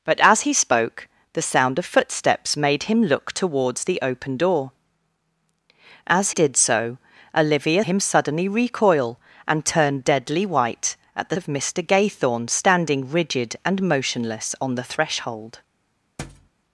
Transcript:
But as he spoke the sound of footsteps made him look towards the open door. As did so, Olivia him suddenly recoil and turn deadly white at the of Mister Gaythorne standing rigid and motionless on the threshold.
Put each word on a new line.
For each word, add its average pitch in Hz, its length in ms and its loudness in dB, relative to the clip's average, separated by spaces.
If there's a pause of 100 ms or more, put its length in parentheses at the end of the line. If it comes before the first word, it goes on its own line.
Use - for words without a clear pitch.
But 156 160 0
as 185 220 8
he 294 120 -2
spoke - 540 0 (260)
the 165 80 -4
sound 131 380 2
of 180 60 -6
footsteps - 720 0
made 143 260 0
him 226 220 2
look 139 260 0
towards 135 540 -2
the 185 160 -2
open 131 340 -4
door. 143 380 0 (1300)
As 185 260 2
did 143 280 0
so, 117 400 0 (360)
Olivia 156 520 2
him 196 200 0
suddenly 160 480 0
recoil 196 720 0 (280)
and 156 180 -2
turn 143 360 0
deadly 147 440 0
white 135 500 -2 (200)
at - 140 -6
the 165 80 -2
of 185 100 -8
Mister 143 360 -4
Gaythorne 156 680 0
standing 151 640 0
rigid 147 520 -2
and 190 180 0
motionless 127 760 -2
on 131 140 -4
the 120 100 -6
threshold. 117 760 -6 (1120)